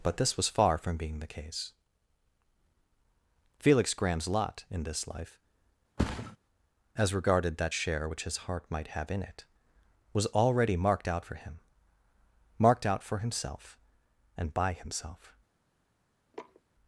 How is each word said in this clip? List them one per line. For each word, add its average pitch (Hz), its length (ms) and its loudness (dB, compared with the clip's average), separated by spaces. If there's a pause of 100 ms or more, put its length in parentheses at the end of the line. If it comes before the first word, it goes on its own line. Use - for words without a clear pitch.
But 87 140 0
this - 180 0
was - 140 0
far 92 280 6
from 85 200 -4
being 78 220 -6
the 76 140 -10
case. - 400 -10 (1900)
Felix 139 340 6
Graham's 87 340 0
lot 104 440 -2
in 87 120 -4
this 78 240 -6
life, 85 320 -10 (1600)
as 101 180 2
regarded 90 440 2
that 82 180 -2
share 78 360 -2
which 80 180 -6
his - 140 -8
heart - 320 -6
might 78 180 -6
have 78 240 -6
in 98 100 -4
it, - 240 -14 (680)
was 104 140 0
already 117 480 4
marked 95 320 2
out 85 160 -2
for - 120 -14
him; - 260 -14 (1000)
marked 113 280 6
out 98 180 0
for 107 140 -6
himself - 600 -8 (600)
and 82 160 -4
by 90 180 2
himself. - 640 -12 (1500)